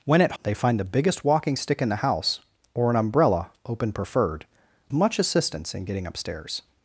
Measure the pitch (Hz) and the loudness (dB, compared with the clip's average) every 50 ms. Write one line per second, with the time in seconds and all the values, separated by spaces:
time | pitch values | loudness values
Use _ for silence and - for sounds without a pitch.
0 | _ 139 151 175 180 123 - - - 107 101 - - 123 120 104 95 95 - 127 | _ 4 4 4 4 4 0 -4 -4 -4 -2 2 2 2 2 2 -2 0 0 2
1 | 147 - - - - 143 151 156 - 156 139 - - - 143 - 135 113 104 107 | 2 2 0 0 2 2 2 2 2 -2 -4 -4 -2 -4 -2 0 0 -2 0 0
2 | - 139 104 80 - - - - _ _ _ _ _ _ _ 120 120 120 120 113 | 0 0 0 0 -2 -4 -4 -6 _ _ _ _ _ _ _ 0 2 2 4 2
3 | 110 110 107 143 165 123 92 85 82 - _ _ _ - 117 113 120 107 95 - | 2 2 4 4 4 4 4 2 -2 -6 _ _ _ -10 -6 -4 -4 -4 -2 -4
4 | 98 - - 135 110 82 78 76 - _ _ _ _ _ _ _ _ _ 143 147 | -8 -2 2 2 2 2 0 -6 -12 _ _ _ _ _ _ _ _ _ 0 0
5 | 196 226 - - 190 - - 175 151 - - 78 78 - - 98 95 98 101 98 | 0 2 2 -2 -2 0 0 0 0 0 -6 -8 -10 -8 -8 -8 -6 -6 -6 -6
6 | 92 85 - - - 92 85 78 80 73 - - _ _ _ _ | -6 -8 -10 -10 -8 -8 -8 -10 -10 -12 -12 -12 _ _ _ _